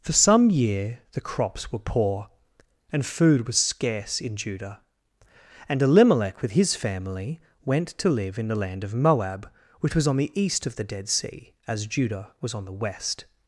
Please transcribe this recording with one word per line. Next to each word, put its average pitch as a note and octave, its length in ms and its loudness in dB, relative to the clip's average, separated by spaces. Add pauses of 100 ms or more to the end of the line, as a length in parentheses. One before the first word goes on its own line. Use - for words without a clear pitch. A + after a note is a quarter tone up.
For - 120 -6
some A3 360 8
year A2+ 520 0 (100)
the - 100 -6
crops - 500 -6
were - 80 -6
poor, G2+ 500 -2 (640)
and C#3+ 140 -2
food D3+ 400 4
was A#2+ 120 -2
scarce - 640 -2
in A#2 160 -6
Judah; G2+ 460 -10 (880)
and C3 120 0
Elimelech C#3 600 6
with A#2 100 -4
his F3+ 240 2
family F#2+ 640 -6 (240)
went D3 260 -2 (100)
to G3 100 2
live G2+ 300 -2
in A2 80 -4
the A2 80 -2
land F#2+ 280 -4
of G2+ 120 -8
Moab, A2+ 520 0 (320)
which - 140 -2
was D#3 140 2
on C3+ 100 0
the C#3+ 160 -2
east G3 320 -2
of B2+ 100 -6
the A#2 80 -8
Dead G2+ 240 -10
Sea, - 460 -6 (140)
as G#2+ 180 -4
Judah G#2+ 560 -4
was - 140 -6
on G2+ 100 -8
the F#2+ 60 -14
west. G2 540 -8 (220)